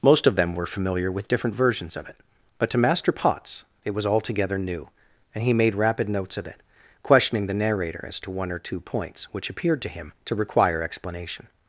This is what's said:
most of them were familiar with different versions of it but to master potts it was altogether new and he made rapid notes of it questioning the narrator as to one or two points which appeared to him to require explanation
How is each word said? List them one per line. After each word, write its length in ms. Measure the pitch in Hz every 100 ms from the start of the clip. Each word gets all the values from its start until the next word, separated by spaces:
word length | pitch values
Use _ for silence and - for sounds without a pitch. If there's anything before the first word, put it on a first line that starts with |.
most 220 | 135 147
of 100 | 135
them 200 | 92 87
were 120 | 87 87
familiar 460 | - 95 90 92
with 160 | 95 -
different 280 | 123 120 107
versions 400 | 127 110 104 78
of 120 | 76
it 80 | - _ _ _ _
but 120 | 117
to 80 | 120
master 340 | 120 175 -
potts 540 | - 156 85 - - - _
it 60 | 110
was 160 | 104 101
altogether 520 | 107 - 101 95 98
new 300 | 92 87 - _ _ _ _
and 100 | 110
he 80 | 120
made 240 | 113 113 98
rapid 320 | 110 113 104
notes 300 | 101 92 -
of 100 | 85
it 140 | - _ _ _ _
questioning 460 | - 131 - 110 98
the 120 | 101
narrator 460 | 107 104 85 - -
as 100 | -
to 100 | -
one 200 | 92 92
or 80 | 87
two 220 | - 92
points 440 | - 117 82 - -
which 160 | 101 -
appeared 320 | 90 170 151
to 120 | 98
him 200 | 85 78 _
to 120 | - 107
require 460 | 107 120 95 82
explanation 680 | 80 - 92 85 90 - - _